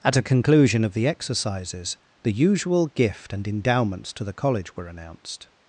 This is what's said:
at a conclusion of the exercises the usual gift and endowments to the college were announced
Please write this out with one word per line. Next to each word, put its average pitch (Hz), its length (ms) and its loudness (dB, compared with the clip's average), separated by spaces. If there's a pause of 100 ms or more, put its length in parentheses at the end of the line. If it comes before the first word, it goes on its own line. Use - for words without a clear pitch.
at 131 140 2
a 123 60 2
conclusion 127 600 4
of 101 120 -2
the 113 120 0
exercises 95 880 -6 (260)
the 117 80 2
usual 175 560 2
gift - 480 -2
and 98 120 -6
endowments 104 680 -2
to - 100 -10
the 98 80 -6
college 113 420 -4
were 87 140 -12
announced 85 640 -16 (180)